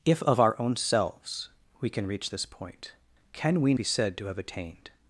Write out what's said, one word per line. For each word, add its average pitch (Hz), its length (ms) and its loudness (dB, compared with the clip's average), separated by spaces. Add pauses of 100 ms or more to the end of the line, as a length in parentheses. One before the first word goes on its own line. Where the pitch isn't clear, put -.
If 160 200 4
of 127 160 4
our 110 200 6
own 120 180 0
selves - 720 -2 (300)
we 120 100 -4
can 101 180 -4
reach 98 240 -6
this - 160 -6
point, - 460 -16 (400)
Can 165 280 0
we 139 140 4
be 117 80 0
said 101 360 -2
to 101 80 -8
have 95 100 -6
attained?" 87 540 -10 (180)